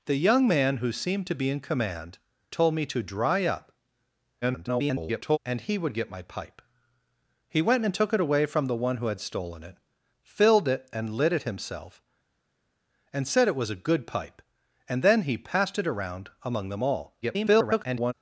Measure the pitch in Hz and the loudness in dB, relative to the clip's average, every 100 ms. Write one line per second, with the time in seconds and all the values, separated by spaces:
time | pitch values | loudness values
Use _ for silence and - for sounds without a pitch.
0 | - 139 175 254 254 156 135 135 120 - | -2 2 4 4 4 4 2 2 -2 -2
1 | 175 202 185 143 135 143 - 139 107 85 | -2 -2 -4 -2 -2 -2 -2 0 0 -4
2 | 82 - _ _ _ - 165 156 143 127 | -10 -16 _ _ _ 0 2 2 -2 -4
3 | 92 98 123 190 175 80 - _ _ _ | -4 -2 0 2 0 -4 -8 _ _ _
4 | _ _ _ _ 123 127 - 123 143 131 | _ _ _ _ -4 -4 -2 0 0 -2
5 | 82 110 - 151 - 127 - 208 165 110 | -2 -6 0 0 0 -6 -2 -2 -2 -4
6 | 110 92 87 - 82 - _ _ _ _ | -6 -8 -8 -10 -10 -16 _ _ _ _
7 | _ _ _ _ _ 156 170 247 220 - | _ _ _ _ _ 0 2 2 0 0
8 | 214 214 151 147 147 156 131 120 123 117 | 0 2 2 2 2 0 0 0 -2 0
9 | 117 104 - 104 87 82 87 92 _ _ | -2 -4 -6 -6 -6 -10 -14 -18 _ _
10 | _ _ _ - 214 214 151 131 - 117 | _ _ _ 4 6 6 4 -2 -4 -6
11 | 110 110 156 165 120 95 - 82 85 - | -4 0 2 2 -4 -6 -8 -10 -12 -20
12 | _ _ _ _ _ _ _ _ _ _ | _ _ _ _ _ _ _ _ _ _
13 | _ 139 135 254 240 135 110 98 - 165 | _ -6 0 4 4 2 -2 -4 0 0
14 | 120 - 76 - _ _ _ _ - 127 | 0 -6 -6 -16 _ _ _ _ -6 2
15 | 175 226 147 110 - 180 190 - 175 104 | 4 4 2 -4 -2 -2 0 -2 -2 -2
16 | 95 90 101 _ 127 117 95 101 131 110 | -4 -8 -12 _ -4 -4 -4 -2 -2 -2
17 | 73 _ 117 196 214 220 220 220 131 127 | -6 _ -4 -2 4 4 4 -2 -2 -2
18 | 120 - | -2 -2